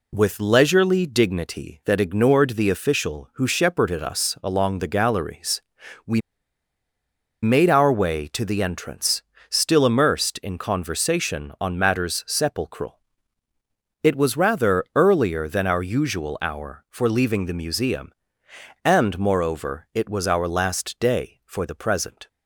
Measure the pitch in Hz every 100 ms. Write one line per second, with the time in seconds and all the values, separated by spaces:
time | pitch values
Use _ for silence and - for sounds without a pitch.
0 | _ 98 101 - 101 117 147 185 190 185
1 | 175 117 107 90 80 - 71 78 - 101
2 | 95 101 123 139 143 110 104 90 - 143
3 | 85 73 73 - 127 - 170 170 101 85
4 | 71 - - - 95 95 95 95 90 101
5 | 117 104 73 73 - - _ _ - -
6 | - 113 - _ _ _ _ _ _ _
7 | _ _ _ _ 110 131 175 143 143 113
8 | 87 78 76 - 104 101 92 85 - 64
9 | - - _ _ _ - - 160 127 117
10 | 147 82 - - - 90 - 95 82 80
11 | - 175 - 78 73 - 95 90 95 92
12 | 87 - - - 147 - 78 - 67 _
13 | _ _ _ _ _ _ _ _ _ _
14 | 156 135 139 131 190 208 110 90 - 139
15 | 190 185 104 80 78 95 95 90 92 120
16 | 147 95 76 73 85 76 73 67 _ -
17 | 123 113 127 104 87 87 82 82 127 76
18 | 65 _ _ _ _ - - _ 151 185
19 | 110 90 101 95 85 78 71 71 _ 110
20 | 107 104 90 87 87 87 92 90 - -
21 | 120 110 65 _ _ - 82 76 113 95
22 | - _ - _